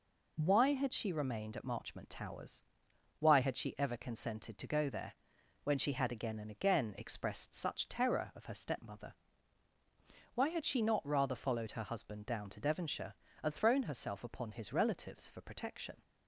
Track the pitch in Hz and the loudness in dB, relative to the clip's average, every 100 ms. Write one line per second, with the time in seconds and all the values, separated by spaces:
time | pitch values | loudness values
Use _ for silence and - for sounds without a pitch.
0 | _ _ _ - 156 202 269 269 269 - | _ _ _ 0 4 6 6 4 0 0
1 | 202 156 135 113 110 110 127 117 - 95 | -2 0 0 -2 -4 -6 -4 -4 -4 -12
2 | 101 - 98 92 92 - _ _ _ _ | -10 -6 -6 -6 -6 -8 _ _ _ _
3 | _ _ 156 143 131 - 135 - 139 120 | _ _ 6 6 6 0 -4 0 -2 0
4 | - 113 120 110 - 104 120 151 147 107 | -2 0 0 -4 -6 -8 -2 0 0 -2
5 | 92 - _ _ _ _ - 139 - 127 | -6 -12 _ _ _ _ 0 2 2 2
6 | 127 117 117 110 107 107 196 175 110 - | 0 0 -4 -4 -8 0 4 4 2 -6
7 | - - 110 - - - 180 - - - | -6 -2 0 0 2 4 2 0 -6 0
8 | 247 143 101 - - 101 - - 113 104 | 2 2 -2 -10 -4 -2 0 -2 -6 -12
9 | - - _ _ _ _ _ _ _ _ | -12 -14 _ _ _ _ _ _ _ _
10 | _ - - - 294 349 - 247 220 220 | _ -20 -8 0 0 2 0 2 2 0
11 | 139 143 135 127 - 120 110 - 107 120 | 2 2 2 0 0 0 -2 -6 -4 -4
12 | - 107 104 113 101 110 143 156 165 - | -4 -8 -2 -2 -2 -2 -2 0 -2 -4
13 | 95 - _ - 151 - 220 269 208 135 | -6 -10 _ -4 -4 2 4 4 2 0
14 | - 101 117 - 110 110 110 151 226 190 | 0 -2 -6 -6 -6 -4 -2 2 2 2
15 | - - - - - - 226 - - - | -2 -4 -6 -6 -10 -6 -8 -8 -10 -12
16 | _ _ | _ _